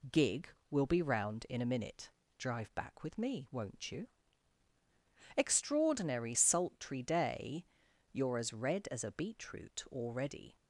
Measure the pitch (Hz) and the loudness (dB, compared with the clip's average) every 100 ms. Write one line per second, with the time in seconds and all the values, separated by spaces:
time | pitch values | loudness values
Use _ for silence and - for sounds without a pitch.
0 | 131 160 123 117 - - _ 147 139 175 | 4 6 6 4 -6 -18 _ 2 4 4
1 | 151 113 104 110 - 120 123 127 - - | 4 2 0 -4 -4 -2 2 0 -2 -10
2 | - _ _ _ 131 117 107 - 131 - | -18 _ _ _ -4 -4 -4 -6 -6 -8
3 | 151 - 240 233 135 127 101 - - - | -8 -4 -2 -4 -4 -4 -4 -6 -8 -8
4 | 233 _ _ _ _ _ _ _ _ _ | -10 _ _ _ _ _ _ _ _ _
5 | _ _ - - 285 - - 294 320 262 | _ _ -4 0 2 0 2 2 4 2
6 | 170 120 117 117 - 170 180 _ - 131 | 0 0 0 2 4 4 0 _ -8 -6
7 | 123 165 135 - 110 151 - _ _ _ | 2 2 2 0 -6 -8 -10 _ _ _
8 | _ - 131 120 113 110 131 190 - 123 | _ -2 0 0 -2 -2 -2 -2 -4 -6
9 | 107 - 190 - - - - - - 131 | -6 -4 -6 -6 -12 -12 -12 -14 -10 -6
10 | 120 117 143 - - _ | -4 -4 -4 -6 -16 _